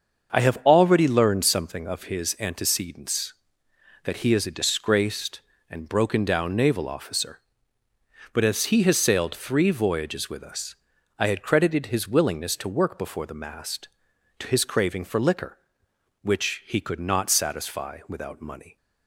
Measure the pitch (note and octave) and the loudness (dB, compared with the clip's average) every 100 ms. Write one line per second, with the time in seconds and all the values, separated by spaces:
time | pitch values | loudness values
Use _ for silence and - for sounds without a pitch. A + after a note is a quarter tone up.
0 | _ _ _ A2 B2+ - C#3 D#3+ F3+ F3 | _ _ _ 2 2 4 6 8 8 6
1 | D3+ A#2+ A2+ G2 - F#2+ E2 F#2+ E2 F2+ | 6 4 4 4 0 0 -4 -10 -8 -10
2 | - F#2+ E2+ - G2+ E2+ G2 - F2+ D#2 | -6 -6 -6 -6 -8 -4 -2 -2 -6 -10
3 | C#2+ - - _ _ _ _ _ _ _ | -8 -6 -6 _ _ _ _ _ _ _
4 | - F2 A#2+ A2 G2 D#2+ - - - G#2 | -6 -2 2 2 0 -4 -4 -2 2 2
5 | G#2 - - - _ _ _ E2+ D#2 G2+ | 2 -4 -10 -12 _ _ _ -12 -2 0
6 | A2 A2+ G2 F2 F2 G2+ C#3+ G#2 C#2 C#2 | 2 2 2 0 0 2 2 0 -6 -8
7 | - - - - _ _ _ _ _ _ | -6 -6 -6 -10 _ _ _ _ _ _
8 | _ _ - A#2+ A2 G2+ - A3+ F#3 - | _ _ -4 0 2 0 2 4 4 4
9 | - F#2+ E2+ - - C3+ F#3+ D3 G#2 E2 | 4 2 0 -6 -2 2 2 2 0 0
10 | D2+ D#2+ - D2 C#2 - - - _ _ | -4 -8 -8 -10 -10 -12 -12 -16 _ _
11 | _ - G#2+ G2 - D#3 E3+ D#3 C3+ A#2+ | _ -2 -2 -2 2 2 4 0 -2 -4
12 | G2 C3 C#3 D#2+ F2 - G2 A2+ F#3 - | 0 2 2 -2 -6 -6 -4 -2 -2 -2
13 | F#2 F2 D2 D#2 D2+ D#2 - - - _ | -8 -8 -8 -10 -12 -12 -12 -12 -14 _
14 | _ _ _ _ - B2+ - - F#2+ F#2+ | _ _ _ _ -2 0 0 0 0 -4
15 | F2 A2+ C3+ F3+ - - _ _ _ _ | -4 0 0 0 -8 -14 _ _ _ _
16 | _ _ G2+ G2 - - - G#2+ - E2 | _ _ -2 0 0 -6 -4 -6 -4 -6
17 | F2+ F#2+ G2 - D#2 D2+ - - C#2 D2+ | 0 0 2 0 0 -6 -8 -8 -10 -12
18 | - E2 C#2 D#2 D#2 C2+ - _ _ _ | -12 -10 -10 -10 -14 -14 -18 _ _ _